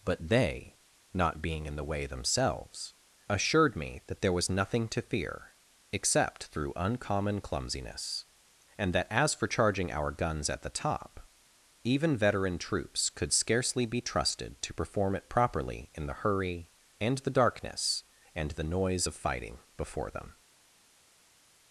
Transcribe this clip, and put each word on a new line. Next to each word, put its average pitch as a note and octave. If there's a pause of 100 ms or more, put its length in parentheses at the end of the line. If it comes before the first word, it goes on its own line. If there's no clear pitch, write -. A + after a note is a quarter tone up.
But E2
they, F#2 (360)
not E2+
being D#2
in D2
the D2
way D2
themselves, C#2 (360)
assured C3
me C2+
that -
there F#2+
was F2
nothing G2
to -
fear, - (360)
except -
through C#2+
uncommon G2+
clumsiness; B1+ (540)
and F#2+
that F2+
as C3+
for -
charging G2
our D2
guns D#2
at -
the E2+
top, - (560)
even C#3
veteran G2
troops -
could -
scarcely B2
be A#2
trusted -
to -
perform G2
it -
properly C2
in D2+
the C#2
hurry, F#2 (280)
and B2
the -
darkness, - (300)
and D2+
the D#2
noise F2+
of E2
fighting B1 (160)
before C2+
them. - (1400)